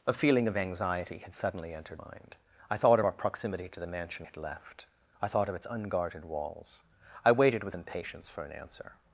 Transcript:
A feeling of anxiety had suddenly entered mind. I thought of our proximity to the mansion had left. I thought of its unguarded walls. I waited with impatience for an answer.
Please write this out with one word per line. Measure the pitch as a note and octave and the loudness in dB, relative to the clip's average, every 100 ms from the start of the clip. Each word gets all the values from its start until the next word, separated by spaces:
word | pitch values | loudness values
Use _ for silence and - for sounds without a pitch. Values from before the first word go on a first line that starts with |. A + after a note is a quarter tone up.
| - | -2
A | |
feeling | A#2+ D3 B2+ A2+ | 2 6 6 4
of | G2 | 0
anxiety | F#2 F2 F#2+ F2+ F2 E2+ | -2 -2 0 0 -2 -10
had | - | -14
suddenly | - G2+ F#2 E2 | -4 -4 -4 -8
entered | D#2+ D#2+ E2 | -10 -10 -14
mind. | - - - - _ _ - | -14 -16 -18 -20 _ _ -6
I | G#2+ | 4
thought | B2 A2+ | 8 8
of | |
our | G2+ | 6
proximity | - G2+ - A2+ F#2 F2+ | 2 -4 -2 -4 -4 -8
to | - | -8
the | F2 | -6
mansion | F2 E2+ - | -4 -6 -10
had | D#2+ | -12
left. | D#2+ D#2 D2+ - - - _ _ _ | -8 -8 -8 -14 -20 -20 _ _ _
I | G#2 | 0
thought | G#2+ G2+ | 2 2
of | |
its | F2+ - | -2 -6
unguarded | A2+ G2+ F#2+ F2 E2 | -6 0 0 0 -6
walls. | D#2+ D#2 D2 E2 E2 - _ _ - - | -6 -6 -6 -8 -14 -18 _ _ -20 4
I | A#2 | 6
waited | A#2+ C3+ A2+ | 8 6 4
with | G2+ | -2
impatience | F2+ - F2+ E2 E2 - | -6 -6 -8 -8 -12 -12
for | - | -8
an | D2 | -8
answer. | D2 C#2+ - - - _ | -10 -12 -14 -16 -18 _